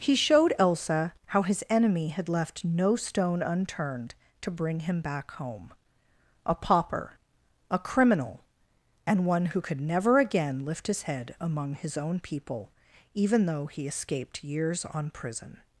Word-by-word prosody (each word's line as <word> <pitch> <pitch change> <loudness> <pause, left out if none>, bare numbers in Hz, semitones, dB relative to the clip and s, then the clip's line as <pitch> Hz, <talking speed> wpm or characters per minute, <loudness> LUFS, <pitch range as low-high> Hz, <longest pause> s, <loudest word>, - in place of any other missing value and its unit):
He 280 - +4
showed 305 +5 +7
Elsa 170 -3 +2
how 200 0 +3
his 195 0 0
enemy 220 -8 +4
had 165 +3 -5
left 170 0 -2
no 180 +5 +3
stone 180 -7 0
unturned 150 -9 -4 0.3
to - - -4
bring 165 -3 -3
him 175 +2 -2
back 145 -3 -6
home 120 -4 -11 0.7
a - - +1
pauper, - - +1 0.5
a 185 - +2
criminal, 245 +4 +3 0.6
and 190 -4 +3
one 175 0 +3
who 185 +2 -2
could 165 -4 -5
never 180 - +4
again 155 - +2
lift 160 +2 -6
his 205 -1 -1
head 135 -7 -6
among 150 -4 -3
his 155 +1 -7
own 160 +5 -2
people 150 -4 -8 0.4
even 205 +1 +3
though 150 -4 -3
he 145 -2 -8
escaped 140 -2 -5
years 160 +4 -2
on 155 -1 -6
prison. 120 -6 -10
170 Hz, 150 wpm, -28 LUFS, 150-190 Hz, 0.7 s, showed